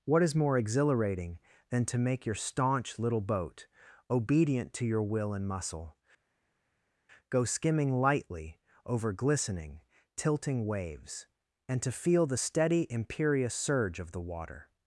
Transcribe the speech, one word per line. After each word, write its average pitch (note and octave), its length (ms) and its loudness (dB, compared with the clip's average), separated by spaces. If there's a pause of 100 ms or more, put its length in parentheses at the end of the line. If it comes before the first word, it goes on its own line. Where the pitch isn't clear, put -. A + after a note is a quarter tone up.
What E3 180 4
is D#3+ 100 2
more D3 240 4
exhilarating G#2+ 800 0 (300)
than B2 160 2
to - 120 -2
make B2 280 0
your A2 100 0
staunch C3 640 -2
little A#2 240 0
boat, F#2+ 460 -4 (420)
obedient B2+ 640 2
to - 120 -4
your A2 180 2
will G#2 300 0
and G2 140 -2
muscle, E2+ 480 -6 (1300)
go B2 140 4
skimming C#3+ 560 2
lightly F2+ 600 -2 (260)
over A2+ 260 -2
glistening, F#2 680 -2 (340)
tilting C#3+ 500 -2
waves, F2 640 -6 (400)
and B2+ 140 -2
to B2+ 100 -2
feel F3 340 2
the C3 120 -2
steady, E3 560 2
imperious B2+ 640 0
surge A#2 440 0
of F2+ 120 -10
the F2+ 100 -8
water! E2 480 -10 (180)